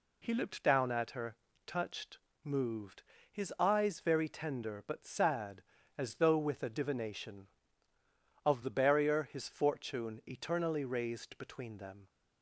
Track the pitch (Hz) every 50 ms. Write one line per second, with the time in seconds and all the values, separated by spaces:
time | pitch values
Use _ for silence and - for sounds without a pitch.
0 | _ _ _ _ - - 233 233 262 - - - - 151 139 135 131 123 120 117
1 | 117 - - 131 117 117 107 _ _ _ _ _ _ - - 175 175 - - -
2 | - _ - - _ _ _ _ _ 147 139 139 131 117 113 110 104 95 - -
3 | _ _ - - - _ _ - 196 - - - 175 190 214 208 208 208 - -
4 | _ 170 160 160 160 151 - - 165 156 139 127 110 110 107 104 - - - -
5 | _ - - - 196 160 143 117 107 101 98 92 _ _ _ _ _ _ _ -
6 | 139 117 - _ 165 160 160 156 151 147 131 - - 120 113 139 131 139 139 123
7 | 113 107 101 - - 113 98 98 98 _ _ _ _ _ _ _ _ _ _ _
8 | _ _ _ _ _ _ _ _ _ 151 143 120 110 131 101 135 131 139 143 151
9 | 147 147 151 156 151 - - 139 - - - - 143 147 - - - - - 123
10 | 117 113 110 110 _ - 135 - - - 170 170 170 165 160 151 139 123 127 123
11 | 120 117 117 110 - _ - _ 139 - - - 127 113 110 95 98 98 95 101
12 | 98 _ _ _ _ _ _ _